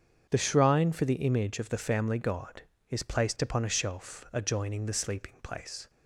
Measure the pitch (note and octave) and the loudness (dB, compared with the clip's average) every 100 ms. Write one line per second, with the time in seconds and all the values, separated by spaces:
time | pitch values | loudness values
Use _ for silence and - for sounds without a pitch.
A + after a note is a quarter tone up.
0 | _ _ _ C3 - C#3+ C3+ C#3+ E3 D#3+ | _ _ _ 0 4 6 6 6 4 2
1 | C3 C3 C#3 B2 G2+ - A2 A2+ - A2 | 0 2 2 2 2 -2 -4 -4 0 0
2 | A2 A2+ A#2 F2+ - - - _ _ A#2+ | 2 0 0 -2 -6 -18 -20 _ _ -6
3 | - - A2+ - B2+ A#2+ A2+ - G#2 F2+ | -2 0 0 0 -2 0 0 0 -2 -6
4 | - - - A#2+ G#2 G#2+ G2+ G#2 G#2+ G#2+ | -12 -16 -8 -4 -2 -2 -2 -2 -2 -2
5 | - G2+ - - - - - - - _ | -2 -6 -8 -16 -12 -10 -10 -14 -16 _